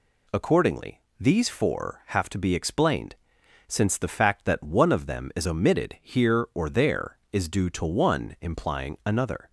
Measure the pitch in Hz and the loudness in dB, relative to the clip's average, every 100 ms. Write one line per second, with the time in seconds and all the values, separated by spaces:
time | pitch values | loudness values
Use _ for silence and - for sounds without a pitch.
0 | _ _ _ 98 - 165 127 64 52 - | _ _ _ -6 2 4 4 -2 -10 -16
1 | _ _ 107 208 240 - 107 50 50 - | _ _ 2 4 0 0 0 0 -6 -10
2 | - 101 - 90 92 87 - - 160 95 | -4 -2 -2 -2 0 0 -2 2 2 2
3 | 52 - _ _ _ _ - - 101 - | -6 -14 _ _ _ _ -8 0 0 0
4 | - - 107 - - 82 73 92 170 107 | -4 2 2 2 -2 -2 0 2 4 2
5 | 71 64 65 - 87 80 123 123 57 - | -2 -8 -6 -4 -2 2 2 2 -2 -12
6 | - 127 117 117 117 - 76 73 143 52 | -6 0 2 2 -2 -4 -2 0 0 0
7 | 50 _ _ 101 85 98 90 - 82 98 | -6 _ _ -2 0 0 -2 -2 -2 0
8 | 170 73 57 - 85 78 - 71 67 - | 2 0 -4 -8 -8 -6 -4 -4 -6 -6
9 | - 107 127 - - | -2 -2 -2 -6 -8